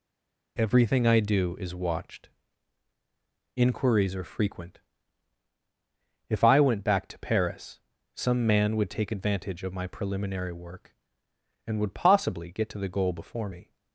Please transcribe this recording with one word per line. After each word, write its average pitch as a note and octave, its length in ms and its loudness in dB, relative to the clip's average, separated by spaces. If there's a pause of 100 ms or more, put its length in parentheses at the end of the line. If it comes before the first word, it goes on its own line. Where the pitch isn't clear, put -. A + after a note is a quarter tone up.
(560)
Everything A#2+ 480 4
I A#2 140 6
do G2 380 0
is F2+ 180 -8
watched. E2+ 540 -6 (1300)
Inquiries A#2+ 600 2
are F#2 80 -6
frequent. - 560 -4 (1500)
If A2 120 2
I B2 160 8
went A#2+ 240 2
back G2 260 0
to - 100 -16
Paris, - 600 -2 (360)
some B2 320 -2
man G#2+ 280 2
would G#2+ 140 0
take - 220 -4
advantage G2 520 -4
of F#2+ 80 -6
my F#2 140 -6
preliminary F#2+ 680 -4
work F2 440 -14 (720)
and G#2+ 120 -4
would G#2 140 -2
possibly F#2 580 2
get G#2+ 180 -4
to G#2+ 100 -10
the G2 100 -4
goal F#2 240 0
before G#2 360 -8
me." F#2+ 240 -14 (240)